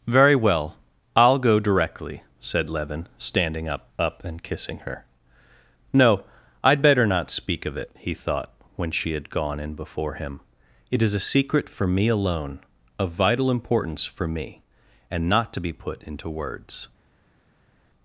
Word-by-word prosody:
"Very 135 +4 +8
well, 95 - +1 0.4
I'll 125 +3 +8
go 115 -5 +4
directly," 100 -6 -1 0.2
said 80 +5 -2
Levin, 75 +1 -5
standing 80 -3 -1
up 70 - -7
up - - -2
and 85 -1 -9
kissing - - -6
her. - - -10 0.9
"No, 120 -7 +6 0.4
I'd 140 +2 +6
better 140 -5 +7
not 95 -5 0
speak - - -2
of - - -6
it," - - -7
he - - -5
thought, - - -4 0.3
when 85 - -3
she 80 +1 -1
had 75 -2 -6
gone 75 -1 -3
in 75 +1 -8
before - - -6
him. 70 -1 -9 0.5
"It 125 - 0
is 105 -2 +3
a 100 - +2
secret 140 +2 +3
for 100 - -4
me 95 +4 +2
alone, 85 -11 -1 0.4
of 95 -3 -2
vital 120 +9 +2
importance 115 -10 -1
for - - -5
me, 80 -1 -7 0.5
and 85 -1 -2
not 115 +4 +2
to - - -5
be 85 -2 -5
put - - -9
into 80 +1 -10
words. 80 -1 -7
90 Hz, 160 wpm, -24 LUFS, 80-115 Hz, 0.9 s, Very